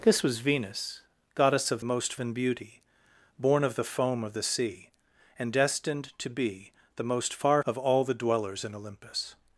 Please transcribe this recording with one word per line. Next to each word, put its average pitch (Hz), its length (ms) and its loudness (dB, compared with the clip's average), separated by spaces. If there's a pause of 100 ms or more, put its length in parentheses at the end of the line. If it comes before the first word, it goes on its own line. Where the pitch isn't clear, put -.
This - 200 6
was 123 160 0
Venus, 120 600 -2 (340)
goddess 139 340 4
of 117 160 -2
most 123 360 -2
and 120 140 -4
beauty, 123 480 -4 (560)
born 143 260 4
of 127 120 0
the 120 80 0
foam 127 400 0
of 107 100 -8
the 110 80 -4
sea, 104 480 -4 (480)
and 117 160 -4
destined 143 640 0
to - 100 -8
be 110 440 -4 (240)
the 117 80 -6
most 123 320 -2
far 147 300 4
of 117 120 0
all 131 280 4
the 131 100 0
dwellers 110 480 0
in 104 140 -10
Olympus. - 580 -10 (220)